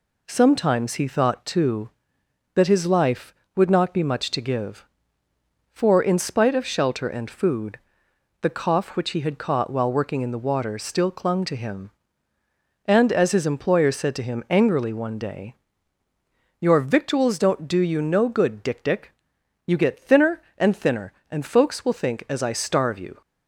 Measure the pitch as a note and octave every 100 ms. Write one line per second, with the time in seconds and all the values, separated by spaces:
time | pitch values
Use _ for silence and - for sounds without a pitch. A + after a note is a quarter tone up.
0 | _ _ - - B3+ C#4+ E3 A#2+ A#2+ -
1 | C3+ - B2+ A#2 - F3+ D3 A2 A2 _
2 | _ _ _ _ _ - F3+ G3 E3+ F#3
3 | C#3+ B2 - _ _ - F#3 F#3 F3+ F#3
4 | D3+ B2 - - A#2+ B2 G2 - _ _
5 | _ _ _ _ _ _ _ - A3+ F#3
6 | - F3+ - - A#3 C4+ - - C3+ -
7 | B2+ A#2+ A2+ - F#3 A#2+ G#2+ - _ _
8 | _ _ _ _ D#3+ - - E3+ - -
9 | E3+ E3+ D3 C#3+ - C3+ - C3+ B2 C3
10 | C#3+ C#3 B2 A#2+ B2+ C3+ A#2 G#2+ - -
11 | F3+ - F3+ F#3 F#3 B2+ A2+ F#2+ G2 _
12 | _ _ _ _ _ _ _ _ - G#3
13 | A#3+ - F3+ G3+ D#3 C#3+ - F3 D3 C3+
14 | C#3+ C3+ A#2+ A#2+ - F3+ A3+ D#3 A#2 A2
15 | A2+ A2 G#2+ F#2 G2+ _ _ _ _ _
16 | _ _ _ _ _ _ E3+ D#3+ C3 C4
17 | - C#4 C4 F3+ F#3+ - D3+ F3+ F3+ D#3
18 | D3+ F3+ A#3+ A3+ D3+ G#2+ B2 A#2 C#3+ D3+
19 | - _ _ _ _ _ - E3+ C#3+ -
20 | - C#4 D#4 E4+ _ _ G3 F#3+ D3+ A#2
21 | F#2+ _ _ D#3 C#3 A#3 D4 - B3+ A#3
22 | C#3 A2+ - C3+ A#2+ A2+ - D3+ B2+ G2
23 | F2+ - _ _